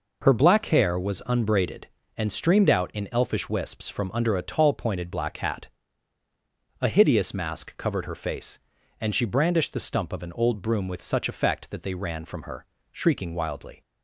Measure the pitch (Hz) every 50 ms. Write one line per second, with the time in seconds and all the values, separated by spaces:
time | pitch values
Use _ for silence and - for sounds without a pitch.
0 | _ _ _ _ - 143 131 107 139 170 196 214 - - 165 143 104 87 87 92
1 | 90 101 101 - - - 123 123 113 104 107 98 92 87 - - - _ _ _
2 | _ _ _ - 110 104 - - - 165 185 214 202 151 117 92 90 - - 104
3 | 101 - - 120 123 - - 107 - - 107 98 - - - _ - - - -
4 | 98 95 90 117 117 113 101 92 90 - - - 156 147 135 - - 117 101 87
5 | 87 87 90 87 76 76 - - - 78 - - - - _ _ _ _ _ _
6 | _ _ _ _ _ _ _ _ _ _ _ _ _ _ _ _ 131 110 104 170
7 | 220 160 123 104 92 - - 95 87 80 82 - - - - - - 110 98 95
8 | 85 90 82 - - 87 80 67 - - - - _ _ _ _ _ _ _ _
9 | 113 110 101 - 120 101 92 131 156 175 175 170 - - - 123 - - - 113
10 | 87 76 - 82 87 85 85 - 117 120 117 101 87 110 113 104 95 92 92 -
11 | - - - 127 - - - - - 104 76 - - - - 90 - 98 92 90
12 | 95 87 82 80 80 - - 82 73 - 67 62 _ _ _ _ _ _ _ -
13 | - 170 143 - 101 85 82 85 80 80 73 69 - 65 - - _ _ _ _